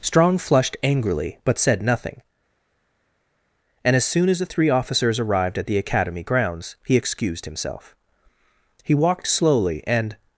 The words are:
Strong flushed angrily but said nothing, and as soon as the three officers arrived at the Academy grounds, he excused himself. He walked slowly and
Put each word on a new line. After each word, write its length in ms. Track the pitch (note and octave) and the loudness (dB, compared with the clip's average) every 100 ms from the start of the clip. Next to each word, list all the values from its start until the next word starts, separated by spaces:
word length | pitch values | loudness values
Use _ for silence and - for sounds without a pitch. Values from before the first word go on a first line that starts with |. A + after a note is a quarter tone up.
Strong 380 | - E3 E3+ F#3 | 2 2 4 2
flushed 360 | - C3 - - | 2 2 2 -2
angrily 540 | C#3 C#3 G#2+ D#2 E2 - | 0 0 0 -2 -4 -4
but 140 | - B2 | -2 0
said 240 | - G2+ | 0 0
nothing, 400 | G#2+ A#2 - - _ _ _ _ _ _ _ _ _ _ _ _ _ _ _ _ | 0 -2 -4 -12 _ _ _ _ _ _ _ _ _ _ _ _ _ _ _ _
and 120 | B2+ B2+ | 2 2
as 80 | |
soon 240 | - E3+ F3+ | 2 2 2
as 100 | F3+ | 0
the 80 | F#3 | -2
three 240 | - D#3+ | 0 2
officers 480 | B2+ B2 - A#2+ A2+ | 2 0 0 0 0
arrived 400 | A2 G2 F#2 F#2+ | 0 2 0 -2
at 80 | F2+ | -2
the 120 | G2+ | -2
Academy 440 | - A2+ F2+ F2 | 0 0 0 -4
grounds, 540 | E2 B2+ G2+ E2+ - - - | -2 -2 0 -6 -14 -16 2
he 100 | B2+ | 2
excused 480 | - - G#2 E2 | 2 -4 -4 -4
himself. 520 | - D#2 C2+ - - _ _ _ _ _ _ _ _ _ | -10 -8 -8 -10 -16 _ _ _ _ _ _ _ _ _
He 100 | - | -2
walked 320 | D3 E3 F3+ - | 0 2 -2 -4
slowly 560 | - D#3+ C3 F#2 D2+ | 0 2 2 0 -4
and 320 | - A#2 A2 G#2+ _ | -2 -2 -2 -10 _